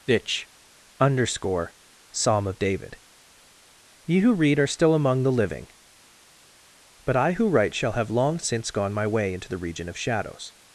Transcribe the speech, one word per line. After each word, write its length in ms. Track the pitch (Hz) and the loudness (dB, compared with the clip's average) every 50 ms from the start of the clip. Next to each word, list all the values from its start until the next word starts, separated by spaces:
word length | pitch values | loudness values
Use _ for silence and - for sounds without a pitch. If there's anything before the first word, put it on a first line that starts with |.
| _ | _
Ditch 420 | - 117 104 - - - - - - - - - - - - - - - - | 2 0 0 0 -4 -6 -6 -6 -14 -20 -20 -20 -20 -20 -20 -20 -20 -2 0
underscore 760 | 131 139 139 131 120 - - - - 98 92 87 85 - - - - - - - - - | 2 2 4 2 0 0 -2 -4 -4 -2 -2 -2 -2 -4 -10 -20 -20 -20 -20 -20 -20 -12
Psalm 360 | - - - 123 110 104 101 | -6 -2 0 2 2 2 0
of 120 | 95 92 - | -2 -4 -2
David. 380 | 101 98 98 87 - - - - _ - - - _ _ _ _ - - - - - - - - - _ - - - | -2 -2 -2 -4 -6 -14 -18 -20 _ -20 -20 -20 _ _ _ _ -20 -20 -20 -20 -20 -20 -20 -20 -20 _ -20 -16 -4
Ye 140 | - 165 190 | 0 0 4
who 140 | 196 247 233 | 4 4 4
read 260 | 175 156 147 143 147 | 4 4 4 4 4
are 80 | 139 | 2
still 260 | 139 - - 170 160 160 | 0 2 2 4 4 4
among 300 | 151 147 131 127 131 127 | 4 2 2 2 2 2
the 80 | 135 | 2
living; 380 | 131 120 107 85 76 62 64 - - - - - - - - - - - - - - - - - _ - - - _ - - - - - - | 2 2 0 0 -2 -10 -12 -16 -20 -20 -20 -20 -20 -20 -20 -20 -20 -20 -20 -20 -20 -20 -20 -20 _ -20 -20 -20 _ -20 -20 -20 -20 -10 -4
but 100 | - 127 | -2 0
I 180 | 127 131 165 180 | 2 2 0 0
who 160 | 175 233 214 | 0 0 2
write 260 | 165 117 104 90 - | 4 4 2 2 0
shall 180 | - - 117 104 | -2 -4 -2 -2
have 180 | 120 113 113 | -2 -2 0
long 280 | 110 120 127 147 165 170 | 0 0 0 0 -2 -4
since 320 | - - 123 113 110 - | -4 -4 -6 -4 -6 -6
gone 220 | - 104 101 98 104 | -4 -4 -2 -2 -2
my 140 | 104 107 | -2 -2
way 260 | 107 107 110 104 95 92 | 0 0 0 0 -2 -4
into 160 | 90 - - | -6 -8 -8
the 80 | - | -8
region 320 | 90 90 85 85 - 85 87 | -6 -6 -6 -6 -8 -10 -10
of 80 | 85 | -10
shadows. 560 | - - 127 117 104 90 - - - - - - - - - | -6 -4 -4 -2 -2 -4 -6 -12 -14 -18 -18 -20 -20 -20 -20